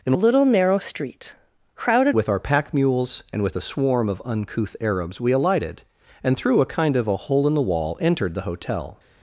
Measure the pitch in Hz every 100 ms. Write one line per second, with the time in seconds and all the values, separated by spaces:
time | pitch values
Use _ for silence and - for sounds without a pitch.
0 | - 175 220 262 277 214 185 196 - -
1 | 131 - - - _ _ _ - - 233
2 | 269 113 107 98 - 143 - 143 135 127
3 | 127 - - 107 98 - - - 135 123
4 | 107 95 - 110 104 - 107 - 110 92
5 | 87 95 120 131 165 185 82 - _ _
6 | _ - 127 131 247 233 165 - 156 131
7 | 107 95 - 139 143 151 110 85 78 85
8 | 165 170 87 87 92 85 - 98 69 -
9 | _ _